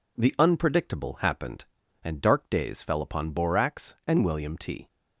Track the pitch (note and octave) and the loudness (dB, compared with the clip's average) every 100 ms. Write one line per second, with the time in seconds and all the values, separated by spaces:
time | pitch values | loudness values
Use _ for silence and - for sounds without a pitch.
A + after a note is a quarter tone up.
0 | _ - A#2+ - E3 E3+ E3 D#3+ - D#2 | _ 0 0 6 4 6 2 2 -2 -6
1 | C2 - F#2 D#2 B1+ G1+ - _ _ _ | -6 -2 -2 -2 -8 -10 -16 _ _ _
2 | E2 D2+ G#2+ C#3+ _ F#2 B1 G#1+ - D#2 | -8 0 2 2 _ -2 -2 -8 -4 -4
3 | D2 D#2+ D#2+ D2+ E2+ F#2 C3+ - - - | -2 -4 -4 -2 0 2 0 -4 -14 -10
4 | - E3 F#2 D#2 D2 E2 - - - _ | -2 0 0 -2 -6 -8 -8 -10 -12 _
5 | _ _ | _ _